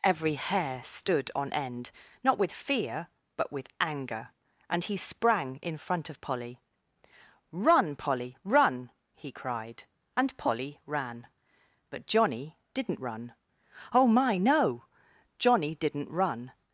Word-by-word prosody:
Every 160 Hz, -5 st, +3 dB
hair 150 Hz, -5 st, -1 dB
stood 175 Hz, -8 st, 0 dB
on 140 Hz, 0 st, -2 dB
end, 125 Hz, -4 st, -4 dB, 0.3 s
not 265 Hz, 0 st, +4 dB
with 195 Hz, -3 st, +1 dB
fear, 210 Hz, -, -2 dB, 0.3 s
but -, -, -2 dB
with 135 Hz, -3 st, -8 dB
anger, 135 Hz, -9 st, -3 dB, 0.4 s
and 175 Hz, +1 st, 0 dB
he 205 Hz, +1 st, -3 dB
sprang 190 Hz, -, +3 dB
in 165 Hz, -3 st, -4 dB
front 165 Hz, +1 st, -3 dB
of 150 Hz, -, -13 dB
Polly. 125 Hz, -2 st, -6 dB, 0.9 s
"Run, 185 Hz, -, +5 dB
Polly, 130 Hz, -2 st, -3 dB
run!" 190 Hz, -, +4 dB, 0.2 s
he 145 Hz, -3 st, -11 dB
cried, 115 Hz, -3 st, -7 dB, 0.3 s
and 260 Hz, +1 st, +1 dB
Polly 135 Hz, +5 st, -2 dB
ran. 125 Hz, -5 st, -5 dB, 0.6 s
But -, -, -10 dB
Johnny 165 Hz, -, +2 dB, 0.2 s
didn't 265 Hz, -, -3 dB
run. 120 Hz, -1 st, -8 dB, 0.6 s
Oh, 255 Hz, +2 st, +7 dB
my, 245 Hz, -2 st, +5 dB
no! 220 Hz, -, +3 dB, 0.5 s
Johnny 190 Hz, -11 st, +4 dB
didn't 145 Hz, -2 st, -3 dB
run. 150 Hz, -8 st, -1 dB
150 Hz, 130 wpm, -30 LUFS, 125-195 Hz, 0.9 s, Oh